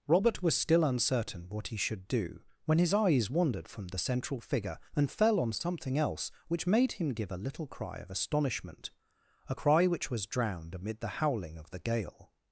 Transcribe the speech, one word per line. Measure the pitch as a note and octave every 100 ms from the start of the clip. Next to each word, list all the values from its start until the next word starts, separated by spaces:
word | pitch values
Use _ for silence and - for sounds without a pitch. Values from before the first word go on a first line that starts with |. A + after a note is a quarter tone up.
| -
Robert | E3+ G#3+ -
was | F3
still | - - E3
uncertain | D#3 B2+ - B2+ A2 F2 F2
what | G#2+ -
he | G#2+
should | - G2+ F#2
do, | B2 E2 - - _
when | - D#3
his | F3
eyes | G3+ G#3 C#3 G2+
wandered | D3 E3 G2+ D#2+
from | - F#2
the | -
central | - B2+ - B2+
figure | - B2 G2 D#2+ -
and | - C#3+
fell | - A3 G#3
on | A#2
something | - E3+ F3+ C#3 C3
else | C3+ D#2 - - -
which | E3 F3
made | A3 B3+
him | - D#3+
give | A2+ G2
a | F2+
little | A#2 - D3
cry | - G2 F2
of | F2
astonishment | F#2+ - D3 C#3+ - F2 - - _ _ _ _ _ -
a |
cry | C3+ D3 D#3 F#3
which | E3+ -
was | A#2 -
drowned | B2+ A2+ F2 E2
amid | F2 G2 A2
the | G#2+
howling | - D#3 A#2 E2 D#2+
of | D#2+
the | F2+
gale. | - A#2 F#2 _ - _ _